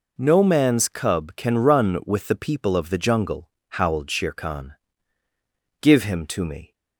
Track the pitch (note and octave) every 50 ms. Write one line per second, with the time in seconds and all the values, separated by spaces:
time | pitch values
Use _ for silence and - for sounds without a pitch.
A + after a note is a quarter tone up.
0 | _ _ _ - B2+ C#3+ D#3+ F#3+ G3+ F#3+ E3+ D3 C3+ B2+ A#2+ A#2 - - _ -
1 | - A2+ F2+ E2 D#2 D#2+ - - - A#2+ A#2+ A#2 A#2 C#3 D3+ C#3 A2+ G2 F2+ E2+
2 | - - G2+ G2 - - G#2+ - - - D3+ C#3+ - G2+ F#2 F2+ D#2 D#2+ F#2+ F2
3 | - A#2 A#2 A2+ G2+ E2 D2+ C#2 D#2 _ _ _ _ _ - - F#2 E2+ D#2+ D2+
4 | C#2+ - - - F#2 D#2+ - - - D#2+ D2+ C#2+ C2+ C#2 C#2+ _ _ _ _ _
5 | _ _ _ _ _ _ _ _ _ _ _ _ _ _ _ _ - D3 D3+ B2+
6 | G#2 G#2 F#2+ E2+ D#2 - - G2+ F2+ D#2 C#2+ C2+ C#2+ _ _ _ _ _ _